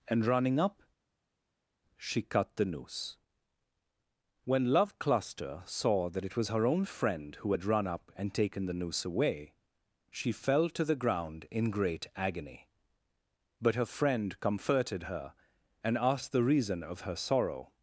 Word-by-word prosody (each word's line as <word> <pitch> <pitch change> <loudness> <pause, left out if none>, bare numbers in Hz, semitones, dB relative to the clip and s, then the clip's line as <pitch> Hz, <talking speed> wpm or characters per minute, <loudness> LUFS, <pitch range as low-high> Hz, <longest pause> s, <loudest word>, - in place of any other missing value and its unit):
And 115 -1 +2
running 125 +3 +4
up, 200 +4 +1 1.2
she - - -2
cut - - 0
the - - +3
noose. - - -6 1.3
When 130 -1 +3
Love 200 +8 +4
cluster - - -1
saw 90 -4 +1
that 95 +2 -4
it 95 +3 -7
was 115 -3 +1
her 110 +1 +2
own 170 +10 +3
friend 90 - -3
who - - -2
had 90 - +1
run 105 -2 +2
up 85 -2 -6
and 100 +1 -4
taken 100 -2 0
the 90 - -2
noose 85 -3 -2
away, 75 0 -1 0.6
she 120 - -2
fell 140 +9 +3
to 165 - -1
the 155 0 +3
ground 85 - -2
in 115 0 0
great 95 -5 -1
agony. 85 -9 -5 0.9
But 115 -1 +4
her 125 -1 +1
friend 110 - 0
comforted 105 - 0
her 85 -6 -7 0.5
and 115 +2 +1
asked 130 +2 +1
the 125 -3 +4
reason 115 - +3
of 85 +3 -9
her - - -6
sorrow. 65 - 0
110 Hz, 155 wpm, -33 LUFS, 90-125 Hz, 1.3 s, running